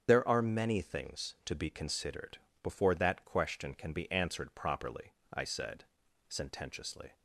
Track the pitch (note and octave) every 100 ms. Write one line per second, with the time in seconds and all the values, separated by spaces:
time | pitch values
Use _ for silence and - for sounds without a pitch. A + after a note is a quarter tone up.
0 | - A#2+ - A#2+ A2+ A2 A2+ G#2+ - D2
1 | B1+ - - - - D2+ D#2+ - D2+ -
2 | - C#2 - - _ _ F#2 - G2 E2+
3 | F2+ - - F#2 D#2+ - C#2+ C#2 E2 D#2
4 | - F#2 F2 - C#2 - - C#2+ B1+ A#1
5 | - _ _ - C2+ - A1+ - - _
6 | _ _ _ - C#2 - C#2 - - -
7 | - _